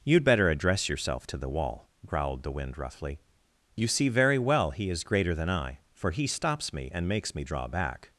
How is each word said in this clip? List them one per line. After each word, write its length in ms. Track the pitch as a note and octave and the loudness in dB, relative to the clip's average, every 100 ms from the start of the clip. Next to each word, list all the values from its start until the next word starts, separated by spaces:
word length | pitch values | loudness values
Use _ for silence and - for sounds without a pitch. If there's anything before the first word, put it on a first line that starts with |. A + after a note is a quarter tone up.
"You'd 200 | - E3+ | 6 4
better 260 | C#3 A2+ F#2 | 6 6 6
address 400 | D2+ F2+ F#2+ - | 4 2 2 -2
yourself 380 | C#2+ - B1+ - | -4 -4 -4 -6
to 100 | C#2 | -8
the 120 | C2 | -4
wall," 380 | D2 C#2 A1 - _ - | -2 -4 -6 -16 _ -6
growled 340 | D#2 C#2+ C2 | -2 -2 -4
the 100 | C#2+ | -6
wind 240 | C#2 C2+ | -6 -6
roughly. 440 | C2+ C2+ - C#2+ C#2+ _ _ _ _ _ | -8 -10 -8 -10 -10 _ _ _ _ _
"You 120 | - A2+ | -4 -2
see 220 | - C#3 | 2 2
very 300 | A#2 C3 C#3 | 4 4 4
well 320 | B2 D3 E2 | 2 2 0
he 180 | C#2 G2 | -2 -4
is 140 | E2+ | -4
greater 320 | - G2+ F2 | 0 2 2
than 120 | D#2+ D#2+ | 0 0
I, 300 | F2+ C2 C#2 _ | -2 -4 -10 _
for 160 | _ F#2+ | _ -4
he 160 | F2 | -2
stops 480 | C#3 - E3 D3+ - | -4 -2 -2 -2 -6
me 180 | D2+ C2 | -8 -6
and 120 | F2 F2 | -4 -2
makes 300 | G#2 - D2+ | -2 -4 -8
me 80 | |
draw 240 | C#2+ D2 B1 | -4 -4 -4
back." 400 | F2 D2+ - - | -2 -4 -6 -18